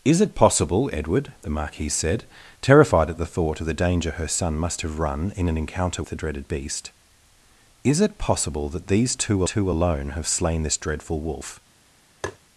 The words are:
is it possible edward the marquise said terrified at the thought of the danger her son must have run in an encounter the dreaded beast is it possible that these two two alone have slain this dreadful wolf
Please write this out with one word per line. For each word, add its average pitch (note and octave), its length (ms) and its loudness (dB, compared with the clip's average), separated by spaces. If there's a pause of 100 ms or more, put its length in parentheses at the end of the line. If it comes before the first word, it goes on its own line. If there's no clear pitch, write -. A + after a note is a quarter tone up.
is E3 160 4
it G#3+ 140 2
possible G2+ 580 4
edward F2 420 -2 (100)
the D2+ 80 -6
marquise D2+ 420 -4
said D#2 320 -2 (360)
terrified G2+ 500 6
at D#2 80 -8
the E2+ 60 -2
thought D#2 360 -2
of D#2+ 60 -4
the D#2+ 60 -2
danger E2+ 380 0
her D#2+ 160 -6
son D#2+ 300 -2
must E2 240 -4
have D#2 160 -6
run D#2 380 -2
in F2+ 120 0
an D#2+ 100 0
encounter F2+ 480 -4
the - 100 -10
dreaded C#2+ 320 -8
beast - 440 -8 (920)
is D3 160 2
it G#3+ 180 0
possible D2 520 -2
that D#2+ 180 -8
these A2+ 280 2
two G2 280 0
two F#2+ 280 0
alone D#2+ 420 0
have D#2 140 -6
slain E2 380 0
this D2+ 140 -2
dreadful D#2 440 -4
wolf D2+ 380 -8 (960)